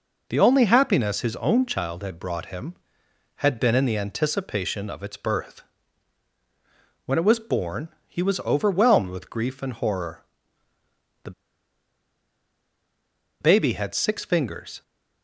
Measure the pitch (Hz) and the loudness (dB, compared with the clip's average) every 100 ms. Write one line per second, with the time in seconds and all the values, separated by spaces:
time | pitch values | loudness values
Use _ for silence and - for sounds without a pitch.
0 | _ _ _ 127 208 269 214 240 269 160 | _ _ _ 2 4 6 6 4 4 2
1 | 104 - 117 110 123 240 247 - 85 85 | 2 0 -4 0 2 2 2 -2 -4 -4
2 | 98 87 92 85 - 92 135 - _ _ | -8 -6 -6 -6 -6 -8 -8 -12 _ _
3 | _ _ _ _ 143 117 123 120 135 107 | _ _ _ _ -2 2 2 2 2 0
4 | 101 - 151 - - 104 90 104 101 78 | -4 -2 -2 -2 -4 -4 -4 -6 -6 -8
5 | 98 - 110 101 - - _ _ _ _ | -10 -6 -2 -2 -4 -20 _ _ _ _
6 | _ _ _ _ _ _ _ _ _ _ | _ _ _ _ _ _ _ _ _ _
7 | - 143 190 226 - 120 87 95 160 _ | -2 0 4 2 2 -2 -2 -4 -8 _
8 | _ - 185 185 - 143 214 175 247 185 | _ -4 -2 -2 -2 0 2 2 4 4
9 | 92 92 - 113 123 131 131 117 113 95 | 2 -6 -6 -4 -4 -4 -8 -2 -2 -2
10 | 85 82 _ _ _ _ _ _ _ _ | -4 -8 _ _ _ _ _ _ _ _
11 | _ _ - - _ _ _ _ _ _ | _ _ -16 -16 _ _ _ _ _ _
12 | _ _ _ _ _ _ _ _ _ _ | _ _ _ _ _ _ _ _ _ _
13 | _ _ _ _ 156 208 143 101 101 - | _ _ _ _ 4 4 2 -2 -4 -2
14 | - 214 - 175 117 85 - - _ _ | -4 -4 -2 0 0 -6 -12 -18 _ _
15 | _ _ | _ _